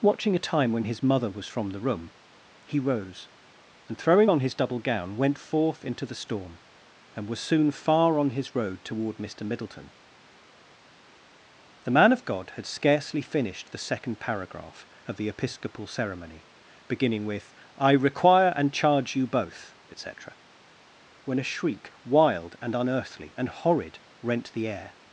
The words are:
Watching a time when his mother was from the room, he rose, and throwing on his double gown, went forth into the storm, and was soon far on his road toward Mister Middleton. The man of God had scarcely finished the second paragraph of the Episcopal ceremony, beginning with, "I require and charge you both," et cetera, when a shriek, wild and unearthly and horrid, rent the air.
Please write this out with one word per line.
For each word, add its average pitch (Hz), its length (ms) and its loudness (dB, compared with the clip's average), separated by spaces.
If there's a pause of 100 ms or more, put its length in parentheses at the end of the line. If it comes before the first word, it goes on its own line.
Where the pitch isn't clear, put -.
Watching 208 320 2
a 170 40 0
time 135 320 0
when 113 140 0
his 110 180 -4
mother 131 260 2
was 98 180 -10
from 104 220 -4
the 98 100 -8
room, 98 320 -4 (540)
he 143 140 -2
rose, 110 500 -4 (580)
and - 120 -8
throwing 202 320 6
on 165 100 4
his 131 160 0
double 123 240 -2
gown, 104 380 -2
went 139 200 2
forth 156 480 -2
into 127 220 -6
the 117 80 -10
storm, 90 460 -8 (560)
and 104 120 -8
was 117 120 -6
soon 156 320 2
far 160 440 2
on 143 140 2
his 123 240 -6
road 98 300 -4
toward 110 340 -6
Mister 104 260 -10
Middleton. 117 460 -8 (1900)
The 120 80 -6
man 180 220 8
of 233 120 0
God 92 300 -6
had 107 100 -10
scarcely 147 560 0
finished 120 520 -4
the - 120 -12
second 117 360 -6
paragraph 90 680 -8 (220)
of 101 80 -8
the 107 120 -2
Episcopal - 580 -6
ceremony, 90 580 -8 (420)
beginning 113 380 0
with, 104 280 -6 (240)
"I 139 140 4
require 175 640 6
and 143 180 0
charge 139 440 2
you 131 100 2
both," 107 480 -4 (160)
et - 80 -18
cetera, - 380 -14 (880)
when 135 160 0
a - 120 -6
shriek, - 380 -4 (140)
wild 120 560 4
and 117 160 -4
unearthly 123 600 -4
and 127 120 -4
horrid, 127 500 -2 (240)
rent 117 300 -4
the 110 160 -4
air. 95 260 -10 (180)